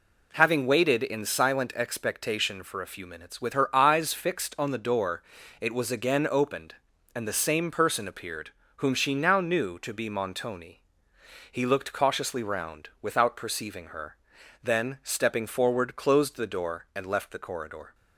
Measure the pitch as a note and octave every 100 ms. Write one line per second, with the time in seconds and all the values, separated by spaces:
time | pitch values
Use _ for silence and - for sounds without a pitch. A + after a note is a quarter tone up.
0 | _ _ _ - D#3+ D#3+ B2+ D3 E3+ A#2
1 | B2 A2 G#2 - C3 C3+ B2 - A#2+ -
2 | A#2 - - G#2+ - G2 F2+ G2 F2+ -
3 | F2+ E2+ F2 - A#2+ C3+ C3+ C3 C#3+ D#3
4 | D#3 - E3+ F3+ - - C#3+ B2 A2+ A#2+
5 | F#2 E2+ _ - - - A2+ B2 A#2 A#2+
6 | B2 C#3+ D3+ C#3 D3 E2+ D#2+ - _ _
7 | _ B2 G#2+ - - D#3 E3+ D#3+ D#3+ -
8 | G2 - F2 D#2 D#2 _ _ - C#3 B2+
9 | D3 C#3 E3 G3 E3+ F3 G2+ F2 - G#2
10 | A2 G#2 F#2+ F#2 B2 F#2 E2 - _ _
11 | _ _ - - - - B2 C3+ - -
12 | C3+ C3 C3+ B2 G#2 G2 E2 D2+ - _
13 | G#2 B2+ A#2+ - A2 - G#2+ F#2+ E2 D#2+
14 | D2+ - _ - - - A#2+ A2+ A#2+ C#3
15 | - - B2 A#2 G#2+ - B2 B2 B2 -
16 | C#3+ C#3 C#3 - G#2+ F#2+ E2+ E2 - G2+
17 | F#2+ G2+ - - - F2 D#2 D#2+ D2+ _
18 | _